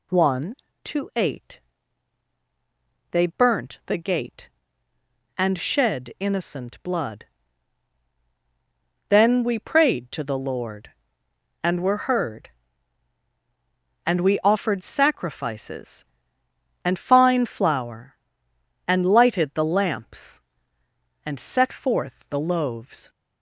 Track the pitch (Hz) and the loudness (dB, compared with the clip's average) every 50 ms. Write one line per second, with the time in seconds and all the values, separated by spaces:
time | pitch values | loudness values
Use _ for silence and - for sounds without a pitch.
0 | _ _ 185 180 165 143 131 127 143 185 254 _ _ _ _ _ _ - - 294 | _ _ 2 4 4 4 2 0 -4 -6 -8 _ _ _ _ _ _ -6 -6 -6
1 | 262 - _ 240 208 151 - - _ _ - - _ _ _ _ _ _ _ _ | -6 -4 _ -2 -2 -2 -2 -6 _ _ -20 -20 _ _ _ _ _ _ _ _
2 | _ _ _ _ _ _ _ _ _ _ _ _ _ _ _ _ _ _ _ _ | _ _ _ _ _ _ _ _ _ _ _ _ _ _ _ _ _ _ _ _
3 | _ _ - 175 175 170 _ - 147 - 226 156 117 - - - _ - 214 175 | _ _ 0 0 0 0 _ 2 2 2 2 0 -4 -8 -14 -18 _ -4 -4 -4
4 | 160 - 180 151 120 - _ - - _ _ _ _ _ _ _ _ _ _ _ | -2 -2 -2 -2 -2 -6 _ -20 -20 _ _ _ _ _ _ _ _ _ _ _
5 | _ _ _ _ _ _ _ - 185 190 190 170 - - - 285 262 220 156 127 | _ _ _ _ _ _ _ -2 0 0 0 -2 -2 -2 0 2 2 2 0 -2
6 | 127 - - _ 190 202 196 196 180 - - 139 123 120 - - _ 175 180 170 | -6 -12 -10 _ -4 -2 -2 -2 -4 -6 -8 -8 -10 -10 -12 -10 _ -4 -2 -2
7 | 147 117 107 107 - _ _ _ _ _ _ _ _ _ _ _ _ _ _ _ | -2 -4 -6 -10 -18 _ _ _ _ _ _ _ _ _ _ _ _ _ _ _
8 | _ _ _ _ _ _ _ _ _ _ _ _ _ _ _ _ _ _ _ _ | _ _ _ _ _ _ _ _ _ _ _ _ _ _ _ _ _ _ _ _
9 | _ _ 202 208 226 233 247 247 233 240 240 220 _ - - 311 330 269 160 123 | _ _ 4 6 6 6 4 2 0 0 -2 -4 _ 2 4 4 4 4 2 -2
10 | 123 - - - 143 139 139 135 135 135 131 123 120 113 104 104 101 - _ _ | -6 -8 -8 -8 -4 -4 -4 -2 -2 -2 -2 -2 -4 -6 -8 -12 -16 -20 _ _
11 | _ _ _ _ _ _ _ _ _ _ _ _ - 175 175 175 180 190 202 208 | _ _ _ _ _ _ _ _ _ _ _ _ -2 -2 -2 0 0 -2 -2 -2
12 | - - 254 220 165 113 107 117 - - _ _ _ _ _ _ _ _ _ _ | -2 0 0 0 0 -4 -6 -12 -18 -20 _ _ _ _ _ _ _ _ _ _
13 | _ _ _ _ _ _ _ _ _ _ _ _ _ _ _ _ _ _ _ _ | _ _ _ _ _ _ _ _ _ _ _ _ _ _ _ _ _ _ _ _
14 | _ 165 180 175 175 190 202 190 - 202 214 208 - 226 202 185 - - - - | _ -2 0 2 2 2 2 4 4 2 2 2 0 -4 -4 -4 -4 -6 0 2
15 | 277 302 - - - 156 - - 143 117 110 104 - - 80 76 - - - - | 2 0 0 -2 -8 -8 -6 -6 -6 -6 -6 -8 -10 -12 -12 -12 -12 -16 -18 -20
16 | _ _ _ _ _ _ _ _ _ _ _ _ _ _ _ _ _ 180 185 - | _ _ _ _ _ _ _ _ _ _ _ _ _ _ _ _ _ -2 -2 -2
17 | - - 254 254 254 254 254 247 247 - - - 208 165 147 131 123 120 113 113 | 2 4 6 6 6 6 4 2 0 -2 -2 0 0 0 0 0 -4 -8 -12 -16
18 | 123 131 _ _ _ _ _ _ _ _ _ _ _ _ _ _ _ - 185 185 | -18 -20 _ _ _ _ _ _ _ _ _ _ _ _ _ _ _ 0 0 2
19 | 180 180 202 226 247 247 - 190 156 143 _ - 156 156 170 190 202 175 127 113 | 2 4 6 6 6 6 4 0 -2 -2 _ -2 -2 0 0 0 0 -2 -4 -6
20 | 117 _ - - - - - - _ _ _ _ _ _ _ _ _ _ _ _ | -8 _ -16 -14 -14 -14 -14 -16 _ _ _ _ _ _ _ _ _ _ _ _
21 | _ _ _ _ _ 156 143 135 - - - 254 254 - - - - 269 226 160 | _ _ _ _ _ -8 -8 -8 -8 -4 0 0 0 0 0 -6 -2 0 0 0
22 | - 120 _ _ - _ - 143 151 170 180 170 156 131 117 117 117 _ - - | -2 -4 _ _ -10 _ -4 -4 -2 -2 -2 -2 -2 -4 -4 -8 -12 _ -14 -16
23 | - - _ _ _ _ _ _ | -16 -16 _ _ _ _ _ _